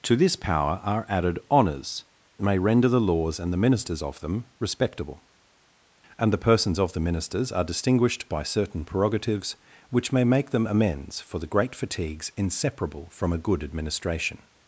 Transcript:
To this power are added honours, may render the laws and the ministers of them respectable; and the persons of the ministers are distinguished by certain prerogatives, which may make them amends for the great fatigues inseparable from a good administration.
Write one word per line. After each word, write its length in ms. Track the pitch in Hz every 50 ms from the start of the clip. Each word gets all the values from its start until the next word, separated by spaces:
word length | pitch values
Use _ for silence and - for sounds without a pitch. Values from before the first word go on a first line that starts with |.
| -
To 120 | - 120
this 200 | 123 180 185 -
power 460 | - - - 85 76 73 73 87 92 -
are 220 | 101 104 110 110 -
added 280 | 101 90 85 90 85 - - _
honours, 540 | 143 143 117 82 71 67 - - - - - _ _ _ _ _ _ -
may 160 | 95 101 98
render 300 | 92 92 107 113 120 123
the 140 | 127 120 123
laws 360 | 110 92 85 82 80 82 76
and 140 | - 87 87
the 60 | 87
ministers 440 | 90 104 131 131 104 - - 85 78
of 200 | 78 71 69 -
them 240 | - 76 92 117 117 - _
respectable; 640 | _ 117 101 - _ 127 - - - 78 76 71 - _ _ _ _ _ _ _ _ _ _ _ _ _ _ _ _ _ - -
and 140 | - 113 110
the 140 | 98 87 -
persons 340 | 117 113 107 - 104 85 90
of 140 | 98 85 -
the 80 | 87
ministers 500 | 80 85 85 82 - - - 92 127 123
are 140 | - 92 87
distinguished 640 | 80 87 - - 131 127 120 120 120 - - - _
by 140 | 87 76 73
certain 420 | - - 107 101 90 - 82 78
prerogatives, 720 | - - 95 101 107 107 104 - 120 107 101 - - - _ _ _ - - _ _
which 240 | 123 120 - - 135
may 100 | 127 123
make 280 | 120 131 139 143 -
them 140 | - 117 110
amends 520 | 107 104 107 110 98 73 71 67 - - -
for 180 | - - -
the 100 | 82 80
great 280 | 76 - 101 113 127 -
fatigues 560 | - 131 - - - 85 78 78 78 - - _
inseparable 720 | - 101 92 - - - 139 - - 95 78 76 73 82 87
from 240 | - - 98 87 85
a 40 |
good 240 | 82 82 107 95 73
administration. 800 | 80 71 71 80 78 78 - - - 90 82 82 - - - - _ _ _ _ _